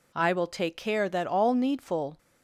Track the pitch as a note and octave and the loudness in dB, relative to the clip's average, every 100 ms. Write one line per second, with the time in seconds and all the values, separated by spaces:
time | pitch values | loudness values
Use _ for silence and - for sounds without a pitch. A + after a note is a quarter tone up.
0 | _ E3 E3+ F3+ F3 - E3+ - A3 G#3+ | _ 0 2 2 -2 -2 -4 -2 -4 -2
1 | G3 F#3 F3 F#3 A3+ B3+ C4 C#4 - E3 | 0 -2 0 2 2 2 0 -2 -2 -4
2 | C#3+ D#3 _ _ | -4 -10 _ _